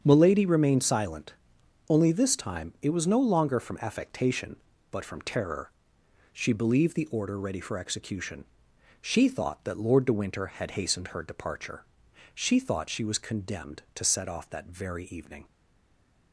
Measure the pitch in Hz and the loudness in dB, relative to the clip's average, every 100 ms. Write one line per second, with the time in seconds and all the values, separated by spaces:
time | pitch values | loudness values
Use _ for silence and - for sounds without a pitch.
0 | 147 147 175 202 196 160 147 131 - 113 | 10 10 10 6 4 4 4 4 2 0
1 | 98 78 - - _ _ _ _ _ 156 | -2 -8 -14 -20 _ _ _ _ _ 4
2 | 165 165 254 - - 85 85 - 143 170 | 6 4 0 0 -4 -8 -10 -4 -2 0
3 | 160 226 254 170 151 123 - 90 110 - | 2 2 2 2 2 -2 -4 -8 -6 -8
4 | - - 127 - - - _ _ _ 101 | -12 0 0 0 -8 -16 _ _ _ -10
5 | - 78 - 123 92 71 - _ _ _ | -8 -10 -6 -4 -4 -6 -10 _ _ _
6 | _ _ _ - - 110 117 127 165 165 | _ _ _ -4 -2 0 2 4 2 0
7 | 151 113 98 101 98 92 - 98 90 110 | -4 -4 -4 -6 -6 -6 -6 -8 -6 -10
8 | - 98 - 73 - _ _ _ _ _ | -8 -8 -8 -12 -16 _ _ _ _ _
9 | - - 262 - 71 - - 101 110 135 | 0 4 4 2 -4 -4 -8 -4 4 4
10 | 131 104 101 101 95 - 87 - 90 - | 4 0 -2 -4 -8 -6 -6 -4 -4 -4
11 | 87 85 78 - 80 76 - - _ _ | -6 -10 -10 -8 -8 -8 -10 -14 _ _
12 | _ - - - - 254 254 90 78 - | _ -20 -20 -6 2 2 2 -4 -2 -4
13 | 107 107 - 110 92 95 71 73 _ - | -2 -4 -4 -6 -4 -8 -8 -16 _ -4
14 | - - 92 85 - 78 73 90 95 87 | 0 0 -2 -8 -10 -12 -12 -8 -6 -6
15 | 90 85 76 76 - _ _ _ _ _ | -8 -12 -14 -18 -20 _ _ _ _ _
16 | _ _ _ | _ _ _